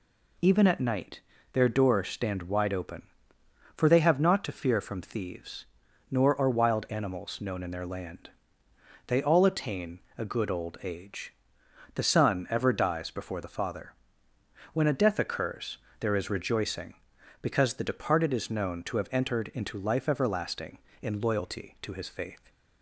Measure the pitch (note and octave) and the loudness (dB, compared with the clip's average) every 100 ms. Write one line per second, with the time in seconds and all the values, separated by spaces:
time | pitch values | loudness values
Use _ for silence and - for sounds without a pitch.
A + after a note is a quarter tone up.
0 | _ _ _ _ F3+ G3 G3 - B2 G#2 | _ _ _ _ 4 6 6 4 -2 -2
1 | - - _ _ _ C3 B2 B2+ C3 G#2 | -6 -18 _ _ _ 2 4 6 4 4
2 | F2+ - A2 G2 F2 G#2 G#2 F#2+ F2 E2+ | 0 -4 -2 -2 -2 0 2 -2 -4 -12
3 | - _ _ _ _ _ - - D#3 E3 | -14 _ _ _ _ _ -20 2 6 6
4 | D#3+ C3+ D#3+ G3+ - - C3 A2 - F#2+ | 6 4 2 2 -2 -2 0 0 -2 -8
5 | - G#2+ F2+ F#2+ - - - _ _ _ | -6 -6 -6 -10 -14 -16 -18 _ _ _
6 | _ C3 C3+ C#3 C3+ A#2 A#2 A2 - G#2+ | _ 2 2 4 0 2 2 2 -2 -6
7 | G2+ F2+ F2+ - G2+ F#2 F2+ F2+ F2+ F#2 | -6 -8 -10 -8 -6 -6 -6 -6 -6 -8
8 | F2 E2+ - _ _ _ _ _ _ - | -10 -14 -20 _ _ _ _ _ _ -20
9 | - B2+ C#3+ E3+ F#3+ F#3+ - F#2+ E2+ F2 | -2 0 6 6 6 2 -6 -6 -8 -12
10 | _ - G#2+ A#2+ G2+ F2+ E2+ - F#2 E2+ | _ -10 -4 -2 -2 -2 -4 -6 -8 -8
11 | G2 - - _ _ _ _ - - - | -12 -14 -16 _ _ _ _ -20 -10 -4
12 | - F3 C3+ F#2 F2+ A#2 B2+ G#2+ F#2+ E2 | 2 4 4 2 -2 0 2 2 0 0
13 | E2 - - F#2 E2 - G2 E2+ - _ | -6 -10 -6 -8 -6 -4 -6 -6 -14 _
14 | _ _ _ _ _ - - D#3+ D3+ C#3 | _ _ _ _ _ -20 -8 0 0 4
15 | G#3 G3+ - - F2 - - - _ _ | 2 2 -4 -2 -6 -6 -14 -16 _ _
16 | A2 G2+ F#2 G2+ - A2+ G#2 - F2+ - | 0 0 0 -4 0 -2 -2 -6 -10 -16
17 | _ _ - - A#2+ - B2+ - C#3 - | _ _ -20 -8 -4 0 0 0 -6 -6
18 | - D#3+ D#3+ B2 - A2 F#2+ F2 - A#2 | 0 2 2 -2 -2 -2 -2 -4 -4 -4
19 | G2 B2+ B2+ A#2 G#2 C3 G#2 G#2 G2 B2+ | -2 -2 -2 -4 -4 -6 -6 -4 -2 -2
20 | - C#3 B2+ F#2 E2 - E2+ - _ _ | 0 0 0 -2 -6 -10 -10 -14 _ _
21 | B2 G#2 A2+ G#2+ F2+ - - _ - F#2+ | -6 -2 0 0 -2 -10 -12 _ -10 -10
22 | F2 - F2+ - _ _ _ _ | -10 -8 -10 -10 _ _ _ _